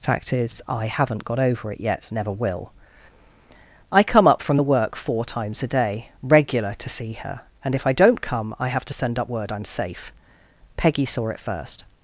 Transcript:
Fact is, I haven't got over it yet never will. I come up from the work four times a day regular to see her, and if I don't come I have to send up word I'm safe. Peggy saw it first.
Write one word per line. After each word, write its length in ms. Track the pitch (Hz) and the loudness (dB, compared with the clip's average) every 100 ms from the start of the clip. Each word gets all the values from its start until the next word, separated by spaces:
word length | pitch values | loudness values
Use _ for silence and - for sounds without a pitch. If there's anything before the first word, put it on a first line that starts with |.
Fact 320 | - 117 - | -2 -4 -2
is, 280 | 127 117 - - | 0 4 2 2
I 200 | 120 110 | -6 -4
haven't 380 | - 135 110 | -2 -2 -2
got 140 | - 120 | -6 -2
over 320 | 131 120 110 | 0 0 -6
it 80 | - | -6
yet 280 | 107 95 - | -4 -4 -4
never 200 | 113 104 | -4 -4
will. 400 | 101 113 90 - - - - - _ - _ _ - - - _ | -2 -4 -4 -10 -18 -20 -20 -20 _ -20 _ _ -20 -20 -20 _
I 120 | 190 | 2
come 240 | 208 233 175 | 6 6 6
up 140 | - | 4
from 160 | - | 2
the 80 | 143 | 0
work 320 | 139 131 110 | 4 2 0
four 300 | - - 113 | -4 -4 -2
times 380 | 113 120 107 107 | -4 -6 -4 -2
a 40 | 123 | -2
day 420 | 135 110 104 - - | -2 -2 -4 -10 -14
regular 520 | 131 151 143 123 101 104 | 4 4 4 -2 -2 -2
to 100 | - | 2
see 260 | - 113 110 | 2 2 -10
her, 180 | - 120 - _ | -10 -12 -14 _
and 100 | 135 | -4
if 120 | 127 135 | 0 0
I 60 | |
don't 280 | 135 196 240 | 6 6 6
come 340 | - 120 107 110 | -2 -4 -4 -6
I 80 | 127 | -4
have 160 | 127 - | -4 0
to 80 | |
send 260 | - 123 120 | 0 0 -4
up 120 | - | -4
word 240 | 117 101 | -6 -6
I'm 120 | 104 | -4
safe. 480 | 104 - 92 87 - - _ _ _ _ - - | -2 0 -2 -8 -16 -20 _ _ _ _ -14 0
Peggy 280 | 165 147 | 0 2
saw 240 | 131 - 110 | 0 0 -2
it 100 | - | -6
first. 460 | - 90 69 - - _ | -6 -8 -6 -10 -12 _